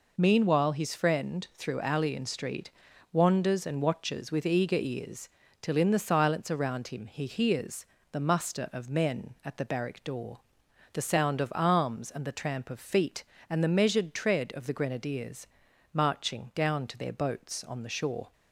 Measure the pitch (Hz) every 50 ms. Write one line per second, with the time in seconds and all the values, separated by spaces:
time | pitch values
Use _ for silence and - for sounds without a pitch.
0 | _ _ _ - 180 190 208 233 226 185 160 143 143 151 147 143 160 - - -
1 | - 170 165 139 139 135 151 180 185 - _ - - - 131 - - 131 151 156
2 | 160 151 131 139 131 - - - 139 127 - - - - _ _ - - - -
3 | - _ - 165 170 180 185 190 180 196 196 190 - 165 147 139 139 151 165 -
4 | - - 147 - - - 156 156 - 170 170 180 190 175 185 156 - 135 120 123
5 | 117 - - - - - _ _ _ _ _ _ - - 147 151 170 196 214 202
6 | - - 180 156 151 151 156 - - - 170 143 143 127 127 127 123 - 131 117
7 | 107 107 - - 143 123 - - 233 233 185 131 - - - - - _ _ _
8 | _ _ - 147 143 151 175 170 - - - - 131 - - 127 120 123 139 160
9 | 165 147 127 123 - - 123 _ - 143 - - 135 - 135 123 120 120 117 -
10 | _ 151 135 120 117 110 117 - _ _ _ _ _ _ _ _ - _ - 156
11 | - - - 160 151 147 143 135 143 127 - - 165 175 180 170 151 123 113 113
12 | 117 - - 147 139 135 - - - 151 139 131 123 - 127 117 - - - 196
13 | 175 - _ - - _ _ - - _ 165 160 165 160 175 190 208 220 196 220
14 | 185 160 _ - - 220 196 156 127 - - 143 123 135 139 - 147 131 127 120
15 | - 147 143 131 117 117 120 - - _ _ _ _ _ _ _ _ _ - 151
16 | 151 147 139 - - - 135 117 120 120 _ 165 156 156 151 143 131 117 - -
17 | 127 123 117 - 147 135 120 - _ - - - - - 123 123 113 113 - -
18 | 156 143 120 117 - - _ _ _ _